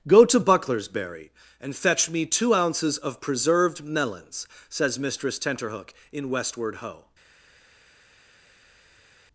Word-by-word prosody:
"Go 225 +5 +11
to 245 +1 +5
Bucklersbury 105 - -1 0.3
and 135 +2 -10
fetch 170 -2 +3
me 165 -1 -2
two 230 +6 +3
ounces 160 -5 +1
of 140 -4 -8
preserved 160 +4 +1
melons," 140 - -5 0.2
says 120 - -1
Mistress 135 -3 -4
Tenterhook - - -6 0.2
in 140 -3 -7
"Westward 120 -3 -4
Ho." - - -14
145 Hz, 110 wpm, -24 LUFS, 125-170 Hz, 0.3 s, Go